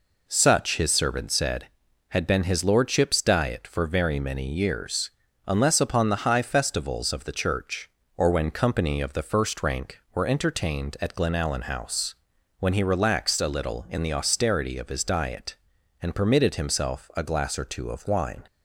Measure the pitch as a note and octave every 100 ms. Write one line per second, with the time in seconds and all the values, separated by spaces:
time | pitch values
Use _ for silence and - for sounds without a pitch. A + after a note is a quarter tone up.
0 | _ _ _ - D3 A2 - - D#2+ -
1 | C#2+ B1+ A#1+ - C#2 B1 - _ _ _
2 | _ F#2+ E2+ F#2+ F2+ F2 F#2 G#2+ B2+ -
3 | C#3+ - - F2+ C2+ A#1+ - - E2 F#2
4 | E2+ C#2+ C2+ C2+ C2+ D#2+ G2 A#1 G1+ -
5 | - _ _ _ - G2 C#3+ - C#3+ A#2+
6 | A2 G2+ A#2+ A#2+ A#2+ C#3+ C3+ - C#2 A#1+
7 | A#1+ C2+ - - - C2 - - - _
8 | _ - F2 F2 D#2 - B2 A#2 E2 C#2+
9 | C#2 D#2+ - G#2 G#2+ - D#2 C2 C2 -
10 | _ F2+ F#2 C#3 D#3+ - E2 C#2+ C#2 -
11 | E2+ - E2 E2+ E2 C2 - B1 A1+ -
12 | - - _ _ _ _ F#2+ G2 F#2+ F2+
13 | G#2+ F#2 - - E2 C#2+ B1 A#1 - E2
14 | E2 C#2+ - - A#2 F#2 C2 B1+ A1+ C2+
15 | - F2+ C2+ A1+ - - _ _ _ _
16 | F2 - G2+ C#3 A#2 - D2 - C#2 B1+
17 | - - D#2 D#2 D2 - C2+ - A#1+ A1+
18 | - G2 C2+ G1+ - _